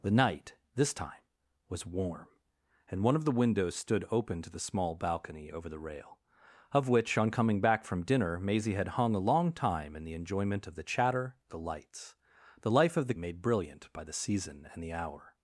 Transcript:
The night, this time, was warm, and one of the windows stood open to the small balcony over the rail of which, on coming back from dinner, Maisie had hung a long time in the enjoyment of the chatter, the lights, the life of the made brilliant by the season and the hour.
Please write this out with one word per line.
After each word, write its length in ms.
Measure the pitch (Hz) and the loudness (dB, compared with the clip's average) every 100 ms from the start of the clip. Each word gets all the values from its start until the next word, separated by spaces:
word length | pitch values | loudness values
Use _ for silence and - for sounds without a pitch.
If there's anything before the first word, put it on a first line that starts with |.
The 80 | 101 | 6
night, 440 | 110 123 76 - - _ | 6 6 2 -10 -20 _
this 220 | 123 143 | 0 0
time, 260 | - 78 - _ _ _ _ _ | 0 -8 -10 _ _ _ _ _
was 160 | 90 | -8
warm, 400 | 85 87 90 82 - _ _ _ _ _ _ | -4 -2 -2 -4 -14 _ _ _ _ _ _
and 140 | 95 | 2
one 120 | 110 | 4
of 80 | 151 | 4
the 160 | 151 120 | 2 4
windows 360 | 120 101 90 | 4 4 0
stood 280 | - - 107 - | -2 -2 -2 2
open 320 | 110 - 87 | -2 -2 -8
to 80 | 82 | -8
the 100 | 85 | -10
small 360 | - 101 87 | -4 -2 -2
balcony 560 | 82 85 82 - 78 76 | -2 -2 -2 -6 -14 -10
over 180 | 82 80 | -10 -10
the 80 | 78 | -10
rail 400 | 78 71 - - _ _ - - _ | -10 -12 -14 -20 _ _ -20 -20 _
of 140 | 139 131 | 0 4
which, 300 | 120 113 - | 4 4 2
on 120 | 110 | 2
coming 300 | 113 113 104 | 4 2 4
back 240 | 113 110 | 4 2
from 220 | - 90 | 0 -4
dinner, 340 | 85 131 87 85 | 2 2 2 0
Maisie 360 | 98 107 107 | 0 0 2
had 120 | 98 90 | 0 0
hung 260 | - 117 | 2 2
a 120 | 104 | 2
long 260 | 98 151 175 | 4 4 2
time 420 | 165 120 80 73 | 0 0 0 -4
in 120 | 78 | -10
the 80 | 80 | -8
enjoyment 540 | 82 85 98 101 101 - | -8 -4 0 0 -2 -6
of 80 | |
the 80 | 78 | -12
chatter, 520 | - - 123 127 127 - _ | -4 0 2 0 -6 -12 _
the 100 | 82 | -8
lights, 560 | 82 78 - - - _ _ _ - - | -6 -6 -10 -18 -18 _ _ _ -20 -6
the 100 | 110 | 2
life 240 | 123 165 | 4 4
of 120 | 165 127 | 2 -2
the 60 | |
made 260 | 104 87 87 | -4 -4 -4
brilliant 480 | 113 110 76 73 - | 0 2 0 -10 -16
by 100 | - | -14
the 100 | 78 | -10
season 560 | - - 101 80 71 71 | -8 -2 -2 -2 -14 -14
and 100 | - | -10
the 80 | 82 | -6
hour. 400 | 82 82 73 - _ | -4 -6 -8 -18 _